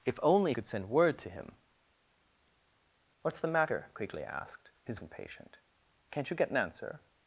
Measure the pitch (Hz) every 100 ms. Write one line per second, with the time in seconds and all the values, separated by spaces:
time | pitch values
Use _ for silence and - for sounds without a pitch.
0 | - - 151 196 185 113 - 107 95 135
1 | 170 - - 90 - - _ _ _ _
2 | _ _ _ _ _ _ _ _ _ _
3 | _ _ 165 - 160 160 156 87 - -
4 | 104 80 67 69 - - - _ - 104
5 | 80 - 50 - - - _ _ _ _
6 | _ 151 139 175 170 139 90 - - 151
7 | _ _